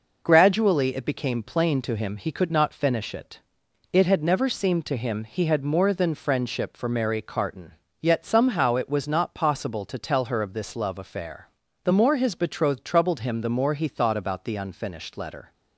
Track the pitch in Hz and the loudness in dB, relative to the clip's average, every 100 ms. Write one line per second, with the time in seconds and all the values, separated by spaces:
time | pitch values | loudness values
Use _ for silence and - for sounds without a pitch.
0 | _ _ - 160 190 202 214 160 131 131 | _ _ 6 8 8 6 2 4 0 -2
1 | 131 - 139 120 - 165 170 135 127 110 | -4 -2 -2 -2 -2 0 2 0 -2 -2
2 | 104 104 165 - 175 160 151 - 139 120 | -2 -4 -6 -2 0 2 0 0 -2 -2
3 | - 92 - - _ _ _ _ _ 180 | -4 -10 -14 -20 _ _ _ _ _ 2
4 | 180 185 156 190 262 - 190 175 - 123 | 4 2 2 0 0 -2 0 0 -2 -4
5 | 120 107 110 - 160 151 139 160 196 190 | -2 -4 -6 -2 0 0 0 0 0 2
6 | 175 151 - 131 123 - 104 - 120 120 | -2 -2 -2 0 0 -4 -6 -6 -4 -2
7 | 110 110 - - 101 92 85 - _ _ | 0 -2 -4 -4 -4 -6 -18 -20 _ _
8 | 160 165 - 220 254 190 127 123 - 143 | 0 0 2 2 2 2 2 0 0 -4
9 | 143 156 175 - 156 139 131 107 98 131 | -2 -2 -2 0 0 0 -4 -6 -6 -10
10 | - 139 117 120 104 104 101 117 101 92 | 0 0 0 -2 -2 -4 -8 -4 -4 -4
11 | 95 101 82 73 - _ _ _ - 190 | -8 -8 -8 -12 -20 _ _ _ 0 4
12 | 240 285 247 175 170 - 147 135 - 170 | 4 2 0 -2 -4 0 0 0 2 2
13 | 170 143 120 113 113 120 139 147 156 - | 2 -2 -2 -2 -2 0 0 -2 -4 0
14 | 117 107 95 92 - 104 98 90 107 82 | 0 0 -2 -4 -4 -4 -6 -6 -8 -8
15 | - - 82 76 - _ _ | -12 -10 -10 -10 -18 _ _